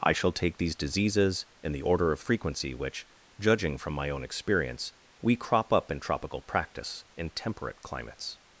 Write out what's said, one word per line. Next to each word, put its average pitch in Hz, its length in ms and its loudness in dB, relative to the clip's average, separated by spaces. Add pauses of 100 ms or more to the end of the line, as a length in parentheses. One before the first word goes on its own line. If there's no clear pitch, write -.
I 82 100 6
shall 92 180 2
take 87 260 0
these 82 180 0
diseases 98 680 2 (180)
in 80 80 -2
the 69 100 -4
order 85 300 4
of 73 80 0
frequency 76 540 -2
which, 67 320 -8 (340)
judging 98 380 2
from 78 160 -6
my 71 160 -2
own 69 140 -4
experience, 67 680 -2 (280)
we 120 140 6
crop - 360 2
up 101 200 4
in 71 80 -2
tropical 71 420 -4
practice - 640 -4 (120)
in 85 140 -4
temperate - 540 -8
climates. - 560 -10 (200)